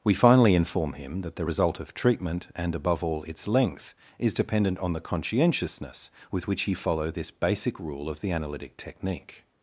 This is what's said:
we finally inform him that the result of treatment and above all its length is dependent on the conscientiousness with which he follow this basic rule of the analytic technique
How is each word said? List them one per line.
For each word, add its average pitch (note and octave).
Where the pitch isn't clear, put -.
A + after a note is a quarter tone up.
we G#2
finally A#2+
inform E2
him C#2
that D#2+
the E2+
result E2
of -
treatment F2+
and F2
above E2
all D#2+
its D#2+
length A2
is A#2
dependent G#2
on F2+
the D#2+
conscientiousness -
with F#2
which G2
he G2
follow D#2+
this E2
basic -
rule D2
of D2+
the G2
analytic D2
technique -